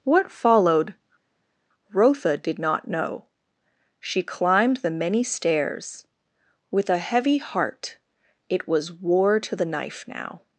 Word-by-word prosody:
What 360 +8 +3
followed, 200 -6 +4 1.0
Rotha 235 - +4
did 160 +1 -5
not 155 -1 -1
know. - - -4 0.7
She 185 - -2
climbed 195 +9 +2
the 170 -10 -3
many 170 +8 0
stairs 165 - -2 0.7
with 195 0 0
a 180 -1 +3
heavy 245 +10 +1
heart. 460 +9 -4 0.5
It 185 - -2
was 160 +1 -1
war 190 +4 +2
to - - -6
the 180 - 0
knife 155 -3 -7
now. - - -11
190 Hz, 125 wpm, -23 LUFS, 165-245 Hz, 1.0 s, followed